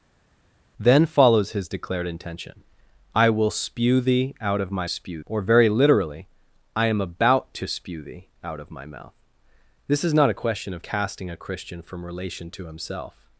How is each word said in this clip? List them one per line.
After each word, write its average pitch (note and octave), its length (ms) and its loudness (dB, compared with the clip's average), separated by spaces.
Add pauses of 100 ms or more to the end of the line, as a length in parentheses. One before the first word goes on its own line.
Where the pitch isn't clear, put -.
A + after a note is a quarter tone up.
(760)
Then C3 280 6
follows A#2 460 6
His G2 160 -4
declared F2+ 380 -6
intention," E2+ 560 -10 (540)
I A2+ 140 6
will G#2+ 200 2
spew B2 520 0
thee B2+ 400 0
out G2+ 180 0
of F#2 100 -4
My F#2 180 -2
spew," E2 380 -8
or A2 160 -4
very A2+ 280 6
literally," G#2 600 2 (480)
I A2+ 100 2
am G#2+ 140 2
about A2+ 540 0
to G2 120 -6
spew E2 340 -10
thee C#2+ 280 -14 (160)
out D#2 160 -8
of - 100 -16
My C#2+ 140 -12
mouth." C#2+ 280 -16 (760)
This C#3+ 160 0
is D#3+ 80 0
not D3 160 4
a G2+ 60 0
question G#2 380 -6
of E2+ 120 -10
casting G2+ 480 -6
a E2+ 60 -10
Christian F2+ 440 -10
from F2 240 -12
relation F2 460 -10
to F2 160 -12
Himself. D#2+ 480 -10 (240)